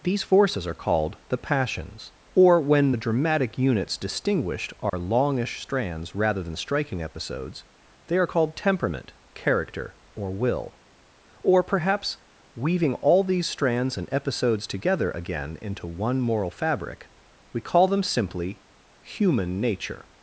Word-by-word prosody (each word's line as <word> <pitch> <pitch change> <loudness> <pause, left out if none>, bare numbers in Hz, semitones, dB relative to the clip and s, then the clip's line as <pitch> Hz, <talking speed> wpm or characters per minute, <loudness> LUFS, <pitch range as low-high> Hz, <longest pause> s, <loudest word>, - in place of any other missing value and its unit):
These 195 +2 0
forces 190 - +4
are 85 -1 -5
called 80 -1 -1
the 125 - 0
passions; 125 -6 -3 0.2
or 180 -2 +8
when 145 -2 +4
the 125 - +1
dramatic 130 +2 0
units 130 -6 +1
distinguished 165 - -2
are 100 -4 -2
longish 120 +6 0
strands 85 -11 -4
rather 105 -2 +1
than 85 -2 -8
striking 145 - -2
episodes, 80 0 -8 0.4
they 175 +2 +1
are 180 - +4
called 160 -2 0
temperament, 195 -3 -1 0.2
character, - - -2 0.2
or 100 -3 -5
will; 120 +6 -3 0.6
or 185 0 +6
perhaps, 195 +2 0 0.4
weaving 155 +1 +1
all 185 +2 +5
these 185 -3 0
strands 130 -1 0
and - - -7
episodes 125 -6 0
together 105 - 0
again 80 -2 -7
into 100 -4 -8
one 110 +10 -2
moral 110 -7 0
fabric, - - -4 0.4
we 120 - -3
call 175 +10 +5
them 195 +1 +1
simply 100 - -2 0.4
human 110 - 0
nature. 110 -5 -3
125 Hz, 135 wpm, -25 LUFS, -, 0.6 s, or